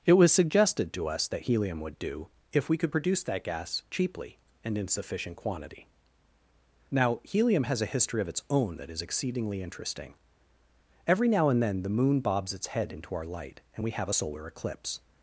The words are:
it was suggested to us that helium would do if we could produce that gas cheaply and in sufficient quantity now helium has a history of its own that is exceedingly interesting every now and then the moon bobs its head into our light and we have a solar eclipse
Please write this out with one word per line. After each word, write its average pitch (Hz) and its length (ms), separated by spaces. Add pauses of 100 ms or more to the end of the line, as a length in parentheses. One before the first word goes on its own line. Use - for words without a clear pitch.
it 170 100
was 180 200
suggested 175 600
to 82 140
us 78 200
that - 160
helium 101 380
would 78 180
do 76 280 (240)
if - 180
we 160 80
could 160 140
produce 170 360
that 95 180
gas 82 480
cheaply 80 480 (240)
and 107 160
in 98 80
sufficient 92 500
quantity 80 520 (1000)
now 123 340
helium 208 400
has 117 180
a 101 40
history 117 340
of 90 80
its - 200
own 113 280
that 73 140
is 78 120
exceedingly 110 580
interesting - 540 (920)
every 202 220
now 175 200
and 120 140
then 95 200
the 95 60
moon 131 320
bobs 98 340
its - 140
head 101 240
into 80 220
our 82 100
light 82 360 (140)
and 110 100
we 113 80
have 98 180
a 101 60
solar 78 340
eclipse - 540 (220)